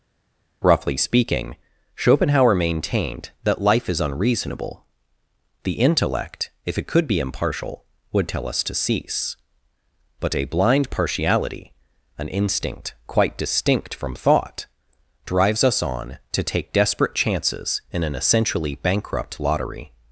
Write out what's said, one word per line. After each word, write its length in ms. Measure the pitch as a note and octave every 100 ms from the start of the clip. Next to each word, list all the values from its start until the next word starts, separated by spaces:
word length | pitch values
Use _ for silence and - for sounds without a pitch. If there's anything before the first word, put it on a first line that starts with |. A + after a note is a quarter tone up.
| _ _ _ _ _ _
Roughly 340 | F2+ E2+ - C2+
speaking, 600 | - B2 - C2+ A#1 A#1 _ _ _
Schopenhauer 600 | - - C#3+ D3+ C#3+ B2
maintained 760 | F#2+ E2+ D#2+ - A2 D2 A#1 - _
that 180 | G#2 G2+
life 280 | G2+ A#2 -
is 120 | E2
unreasonable. 840 | D2+ C#2 A2 A2+ - - G#1+ - _ _ _ _ _ _ _ _
The 80 | -
intellect, 800 | E2 C#3 E3 D2+ B1 A1 - - _
if 140 | - E2+
it 80 | D#2
could 200 | E3 D3
be 120 | F2+
impartial, 640 | C2+ - E2 D2 G#1 - _ _ _
would 160 | G#2 F2+
tell 180 | D2 B1
us 160 | -
to 120 | -
cease; 600 | - - A2 - - - - _ _ _ _ _ _ _ _
but 160 | D#2+ D2
a 80 |
blind 440 | C2 E2 G#2 C#3 C3+
partiality, 840 | - E2+ - D#2+ G#2+ C2 G#1 - _ _ _ _ -
an 120 | D2+
instinct 680 | G2 G2+ - C2+ A1 - - -
quite 280 | - G2 -
distinct 560 | D2 - - C3 -
from 220 | - C2
thought, 520 | C2 D3 D3 - - - _ _ _ _ _
drives 400 | - F2+ G2 G#2+
us 180 | C3 -
on 360 | D2+ B1 A1+ - _
to 140 | -
take 260 | F2+ F2+ -
desperate 440 | G2+ G#2 - C#3
chances 680 | - A2 F#2 - G1+ - - _
in 140 | F2
an 100 | D#2+
essentially 600 | C#2 - A2+ A2 F2+ D2+ C#2
bankrupt 640 | E2+ G2+ - B1+ - -
lottery. 500 | C#2+ D2+ A#1+ G#1+ B1+ _ _